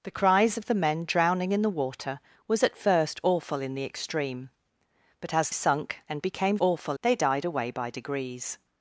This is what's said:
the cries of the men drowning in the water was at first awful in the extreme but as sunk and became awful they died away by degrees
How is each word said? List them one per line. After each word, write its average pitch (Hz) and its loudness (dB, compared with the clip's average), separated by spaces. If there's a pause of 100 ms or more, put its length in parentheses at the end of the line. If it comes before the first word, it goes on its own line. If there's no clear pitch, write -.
the - -10
cries 202 6
of 214 -8
the 214 2
men 160 2
drowning 180 2
in 202 2
the 214 2
water 135 -4 (280)
was - 2
at - 0
first 165 2
awful 165 0
in 135 -6
the 135 -4
extreme 131 -6 (720)
but - -8
as 160 2
sunk - -2
and 151 -6
became 190 0
awful 170 0
they 170 2
died 139 0
away 135 -2
by 120 -6
degrees 127 -8 (220)